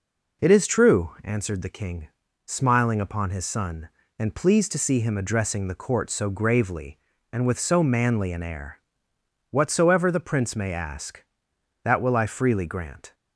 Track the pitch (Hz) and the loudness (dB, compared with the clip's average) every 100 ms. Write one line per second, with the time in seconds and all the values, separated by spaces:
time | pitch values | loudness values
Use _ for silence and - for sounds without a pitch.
0 | _ _ _ _ 156 208 - - 233 110 | _ _ _ _ 6 6 4 4 6 6
1 | 85 - 101 104 - 98 92 - 95 87 | 0 -10 -8 -6 -4 -6 -6 -8 -8 -8
2 | 78 _ _ _ - - 131 123 120 107 | -12 _ _ _ -12 -2 2 4 2 0
3 | 98 107 98 95 - 117 92 80 80 _ | -2 -4 -4 -4 -6 -4 -6 -8 -12 _
4 | _ - 110 - 180 214 202 147 - 131 | _ -6 -6 0 2 2 2 -4 -2 0
5 | 113 101 95 113 107 104 95 92 - 120 | 0 -2 0 -2 -2 -4 -4 -6 -2 -2
6 | - - 104 95 110 123 101 85 71 - | -2 -4 -4 -2 2 2 0 -6 -10 -18
7 | _ _ _ 117 123 120 - 175 151 120 | _ _ _ -2 -2 -2 0 2 4 2
8 | 120 113 95 85 85 78 71 - _ _ | 2 0 -2 -4 -8 -8 -12 -16 _ _
9 | _ _ _ _ _ 127 151 - 170 180 | _ _ _ _ _ -2 0 2 4 4
10 | 180 170 - 143 120 110 98 85 80 73 | 2 -2 -2 -2 0 -2 -4 -4 -6 -8
11 | - - _ _ _ _ _ _ 117 123 | -12 -16 _ _ _ _ _ _ 0 0
12 | 127 120 107 - 127 104 85 95 80 - | 2 2 0 0 2 2 -2 -6 -8 -14
13 | - _ _ | -20 _ _